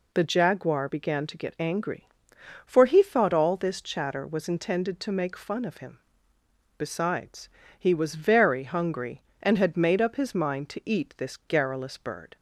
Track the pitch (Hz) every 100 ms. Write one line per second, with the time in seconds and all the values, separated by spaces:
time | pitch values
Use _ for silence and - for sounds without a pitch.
0 | _ - 165 180 175 196 165 147 139 151
1 | 160 147 151 - - - 165 190 214 -
2 | _ _ _ _ - - _ 254 254 349
3 | 392 262 190 170 156 190 190 190 - -
4 | 139 139 139 156 156 175 - 180 185 180
5 | - 190 180 - - 214 220 - 127 127
6 | _ _ _ _ _ _ _ _ 147 -
7 | 170 165 - - - _ - _ 185 165
8 | 156 156 151 226 196 131 135 175 170 135
9 | 123 127 _ _ 196 208 185 175 170 196
10 | 226 254 269 185 151 135 143 - - 208
11 | 143 - 131 - _ 156 131 131 131 -
12 | - 90 80 -